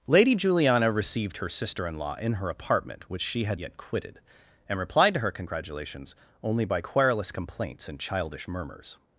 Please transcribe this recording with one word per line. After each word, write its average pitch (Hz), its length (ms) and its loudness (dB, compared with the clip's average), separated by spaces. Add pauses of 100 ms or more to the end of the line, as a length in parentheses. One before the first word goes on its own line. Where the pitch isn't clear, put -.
Lady 208 280 8
Juliana 151 560 6
received 104 460 0
her 90 120 -6
sister - 380 -2
in 82 100 -6
law 73 180 -4
in 117 180 -2
her 95 160 -2
apartment, - 600 -2
which 92 120 -4
she - 220 -2
had 101 160 -2
yet - 180 -10
quitted, - 420 -8 (480)
and 101 120 -4
replied 165 340 2
to 147 80 -2
her 107 100 0
congratulations 76 840 -8 (280)
only 110 220 0
by 95 160 0
querulous 123 520 2
complaints 85 580 -8
and 73 100 -12
childish 80 480 -4
murmurs. 87 520 -10 (200)